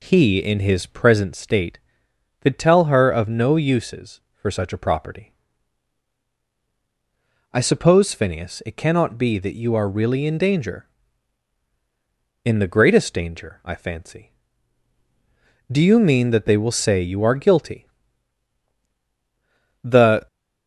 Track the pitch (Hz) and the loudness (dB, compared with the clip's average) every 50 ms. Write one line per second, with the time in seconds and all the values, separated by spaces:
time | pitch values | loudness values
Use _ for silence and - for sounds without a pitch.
0 | - - 190 185 147 107 92 95 - 104 107 101 98 101 95 87 - - _ - | -2 2 2 4 4 4 2 -2 -2 -4 -4 -2 0 -2 -2 -2 -4 -12 _ 0
1 | - 120 110 104 101 87 67 - - _ 123 104 87 87 - - _ _ _ _ | 2 4 4 4 0 -6 -8 -16 -6 _ -2 -2 -2 -4 -10 -18 _ _ _ _
2 | _ _ _ _ _ _ _ _ _ 143 131 - - 160 170 180 170 147 143 131 | _ _ _ _ _ _ _ _ _ -2 -2 0 2 4 4 4 4 4 2 2
3 | 131 131 - 117 107 104 113 117 117 131 156 165 151 135 131 117 - - - - | 2 2 2 0 -2 -2 -2 -2 0 0 0 0 0 0 -2 -2 -2 -6 -16 -18
4 | 92 - - _ _ _ _ _ - 104 - - 92 - - 92 - 101 82 76 | -18 -20 -20 _ _ _ _ _ -8 -6 -6 -6 -8 -8 -10 -8 -4 -4 -4 -4
5 | - - - - - _ _ _ _ _ _ _ _ _ _ _ _ _ _ _ | -4 -14 -18 -18 -20 _ _ _ _ _ _ _ _ _ _ _ _ _ _ _
6 | _ _ _ _ _ _ _ _ _ _ _ _ _ _ _ _ _ _ _ _ | _ _ _ _ _ _ _ _ _ _ _ _ _ _ _ _ _ _ _ _
7 | _ _ _ _ _ _ _ _ _ _ - 123 123 - 151 - - 165 180 196 | _ _ _ _ _ _ _ _ _ _ -6 -4 -2 -2 -2 2 4 4 6 6
8 | 202 - - - 107 92 80 78 87 - - - - 113 - - - 156 170 175 | 4 2 -2 -6 -6 -4 -4 -8 -12 -14 -16 -16 -16 -16 -12 -4 -4 -2 0 0
9 | - - - 117 127 120 107 95 95 98 - 113 117 117 113 110 104 101 95 107 | -2 -2 -2 -4 -2 -2 -2 -4 -4 -6 -8 -6 -4 -2 -2 0 -2 -2 -2 -2
10 | 110 120 127 135 147 156 160 156 185 196 202 175 117 98 - 110 _ _ _ _ | -2 -2 -2 -4 -4 -4 -4 -2 -2 -2 -2 -2 -4 -8 -12 -12 _ _ _ _
11 | _ _ _ _ _ _ _ _ _ _ _ _ _ _ _ _ _ _ _ _ | _ _ _ _ _ _ _ _ _ _ _ _ _ _ _ _ _ _ _ _
12 | _ _ _ _ _ _ _ _ _ 120 113 107 101 90 - 107 113 160 220 214 | _ _ _ _ _ _ _ _ _ -2 0 0 -2 0 2 4 4 6 4 2
13 | - - - 101 85 85 82 - - 80 - _ _ 87 85 - _ 90 85 80 | 0 0 -8 -8 -8 -8 -10 -14 -18 -20 -20 _ _ -12 -12 -10 _ -10 -10 -10
14 | - - - - - _ _ _ _ _ _ _ _ _ _ _ _ _ _ _ | -14 -18 -20 -20 -20 _ _ _ _ _ _ _ _ _ _ _ _ _ _ _
15 | _ _ _ _ _ _ _ _ _ _ _ _ _ _ 123 143 165 185 220 240 | _ _ _ _ _ _ _ _ _ _ _ _ _ _ -2 0 4 4 4 4
16 | 220 165 135 123 123 123 113 110 - - 104 104 107 120 117 - - 113 101 92 | 4 4 2 2 2 0 0 0 2 2 0 0 0 -2 -4 -4 -2 0 0 0
17 | 90 87 95 101 107 113 131 139 - 208 190 151 - - 95 - _ _ _ _ | -2 -4 -4 -2 0 0 -2 0 2 2 2 2 0 -6 -18 -18 _ _ _ _
18 | _ _ _ _ _ _ _ _ _ _ _ _ _ _ _ _ _ _ _ _ | _ _ _ _ _ _ _ _ _ _ _ _ _ _ _ _ _ _ _ _
19 | _ _ _ _ _ _ _ _ _ _ _ _ _ _ _ _ - 123 120 123 | _ _ _ _ _ _ _ _ _ _ _ _ _ _ _ _ -8 2 4 6
20 | 117 110 107 - - _ _ _ _ _ _ _ _ | 6 6 4 0 -2 _ _ _ _ _ _ _ _